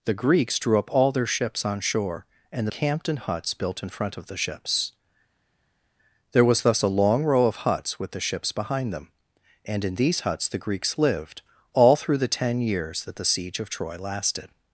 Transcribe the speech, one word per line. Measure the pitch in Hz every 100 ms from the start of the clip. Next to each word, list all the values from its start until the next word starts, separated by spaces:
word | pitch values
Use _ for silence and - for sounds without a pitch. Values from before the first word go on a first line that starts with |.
The | -
Greeks | 95 127 175 120 -
drew | 120 107
up | -
all | 139 135
their | 135 120
ships | - 113 -
on | 104 101
shore, | - 113 98 85 - _ _
and | 131 107
the |
camped | - 147 151 -
in | 147
huts | - 85 -
built | - 95 -
in | 95
front | - 101 -
of | 85
the | 95
ships. | - 78 - - - _ _ _ _ _ _ _ _ _ _ _ _ _ _
There | 127
was | 120 117
thus | 120 110
a | 101
long | 98 101 120
row | 156 131 120
of | -
huts | 123 85 - -
with | 117
the | 92
ships | - 92 -
behind | - 110 135 127
them, | 82 - _ _ _ _ _
and | - 104
in | 98
these | 92 139 175
huts | - 82 -
the | 98
Greeks | - 98 - -
lived | 147 85 78 - _ _ _
all | 131 123 147
through | - 143
the | 127
ten | - 127 120
years | 117 95 80 82
that | - -
the |
siege | 92 - 90 -
of | 107
Troy | - 82 87
lasted. | 98 98 - - - _ _